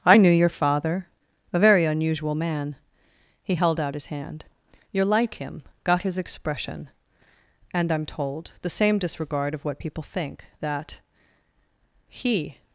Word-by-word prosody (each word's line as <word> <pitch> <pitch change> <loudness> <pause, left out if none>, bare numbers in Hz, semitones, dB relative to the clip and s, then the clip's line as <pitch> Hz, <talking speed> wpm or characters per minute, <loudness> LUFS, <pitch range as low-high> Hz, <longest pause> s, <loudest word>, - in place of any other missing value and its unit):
"I 185 +3 +11
knew 190 -5 +9
your 170 0 +6
father. 160 +3 0 0.4
A 175 - +2
very 205 -3 +8
unusual 155 -1 0
man." 150 -3 -3 0.7
He 185 - -1
held 165 -1 +2
out 140 -1 -2
his 145 - -6
hand. 150 +1 -9 0.5
"You're 195 0 +2
like 215 +3 +2
him, 140 +2 -10 0.2
got 175 0 +3
his 185 -2 -2
expression, 130 - -5 0.8
and, 170 -2 0
I'm 155 -1 0
told, 145 +2 -6
the 175 - -4
same 210 +2 +3
disregard 150 -4 -2
of 145 - -9
what 145 -2 -4
people 160 0 -8
think. 160 -2 -7
That" 150 0 -5 1.1
he 195 - -2
160 Hz, 145 wpm, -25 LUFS, 145-180 Hz, 1.1 s, I